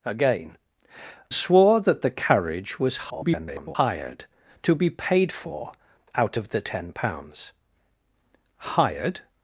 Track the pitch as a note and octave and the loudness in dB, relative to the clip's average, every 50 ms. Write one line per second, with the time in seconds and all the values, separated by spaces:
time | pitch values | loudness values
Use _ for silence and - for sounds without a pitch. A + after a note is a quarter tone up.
0 | _ B2 G#2 A2+ C#3 C3 A#2 F2 E2 D#2+ - _ _ _ _ _ _ _ - - | _ -8 -2 0 2 2 2 0 -4 -12 -18 _ _ _ _ _ _ _ -20 -20
1 | - - - - _ _ - - - - F3 F#3 F#3+ G3+ A3+ A3+ G3 G3 D#3 - | -20 -20 -20 -20 _ _ -4 -4 2 6 8 8 8 8 6 6 4 2 2 2
2 | - B2+ - - - - - G#2 F2 D#2+ D#2+ F2+ G2 - - - C3 B2+ - - | 0 -2 -2 -2 4 4 4 4 4 -2 -6 -6 -8 -10 -4 -2 -2 -2 -2 -4
3 | - - - - D3+ E3+ E3 - D#2+ D#2 - - - - - - C#3 A#2 F#2 D2+ | -10 -10 -10 -4 -2 -2 -2 -2 -4 -8 -10 -10 -10 -6 -2 0 0 0 0 -4
4 | C2+ B1+ B1 - - _ _ _ _ _ _ _ - - E3 D3+ F3 E3+ D#3 - | -8 -10 -12 -14 -20 _ _ _ _ _ _ _ 2 2 2 4 2 -2 -2 -4
5 | - - F#3 F#3 F#3+ - - - - E3 D3+ - - - - _ _ _ _ _ | -2 2 2 4 2 2 -2 -10 -12 -10 -10 -10 -10 -12 -14 _ _ _ _ _
6 | _ _ - - A#2 G2+ - A#2 G#2 - - A2 - - - F#2 E2+ F2 E2 - | _ _ 0 0 0 2 0 -4 -4 -2 -4 -4 -4 -4 -6 -6 -8 -8 -6 -4
7 | - A2 E2 C#2+ C#2+ D#2 D#2 - - - _ _ _ _ _ _ _ _ _ _ | -4 -4 -4 -6 -12 -16 -18 -20 -20 -20 _ _ _ _ _ _ _ _ _ _
8 | _ _ _ _ _ _ _ _ _ _ _ _ - - - - D3+ G#2 D2 C#2+ | _ _ _ _ _ _ _ _ _ _ _ _ -12 -2 0 0 0 0 -2 -6
9 | F2+ D#3 F3+ - - _ _ _ | -8 -8 -8 -10 -18 _ _ _